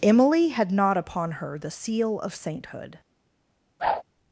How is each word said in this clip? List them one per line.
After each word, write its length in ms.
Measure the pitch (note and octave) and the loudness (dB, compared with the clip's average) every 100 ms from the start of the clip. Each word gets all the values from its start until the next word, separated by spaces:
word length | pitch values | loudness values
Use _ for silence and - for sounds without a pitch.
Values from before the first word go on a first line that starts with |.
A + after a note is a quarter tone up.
Emily 440 | G#3 A#3 C4+ E4 E4+ | 6 6 6 4 2
had 240 | A#3+ F#3+ | 0 0
not 260 | G3 G3 F#3+ | 2 2 0
upon 360 | E3+ F3+ E3 | -4 -6 -6
her 260 | D#3 C#3+ D3 | -6 -8 -8
the 100 | D#3 | -10
seal 500 | - - A3 A3+ G#3+ | -10 -6 -2 -2 -2
of 120 | G3 | -8
sainthood. 640 | - E3+ D#3 - A#2+ A#2+ - _ _ _ _ _ _ _ _ - - - _ _ | -8 -8 -8 -12 -14 -14 -18 _ _ _ _ _ _ _ _ -2 -2 -8 _ _